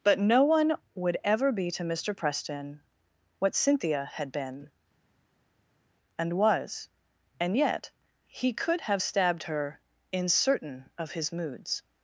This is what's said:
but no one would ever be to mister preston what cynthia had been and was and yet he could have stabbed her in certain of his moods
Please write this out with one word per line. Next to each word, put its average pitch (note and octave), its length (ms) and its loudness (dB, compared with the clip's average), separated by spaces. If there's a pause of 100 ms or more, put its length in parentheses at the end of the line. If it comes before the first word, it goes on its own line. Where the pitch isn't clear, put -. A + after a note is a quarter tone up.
but G3+ 140 6
no A3 280 6
one D#4 300 4 (200)
would F3+ 280 0
ever A3+ 280 2
be F#3+ 180 -2
to F3+ 140 -6
mister E3+ 320 -4
preston C#3+ 680 -4 (560)
what F#3+ 160 2
cynthia D#3+ 520 2
had C#3 260 -6
been C#3 400 -6 (1500)
and E3 180 -2
was F#3+ 500 0 (520)
and F#3 180 0
yet B3 340 0 (360)
he - 260 -2
could E4 300 -2
have G3 200 0
stabbed F3+ 440 0
her D3+ 360 -4 (320)
in F3+ 180 -2
certain C#3+ 680 -2
of D#3+ 140 -6
his D#3 200 -6
moods E3 520 -6 (200)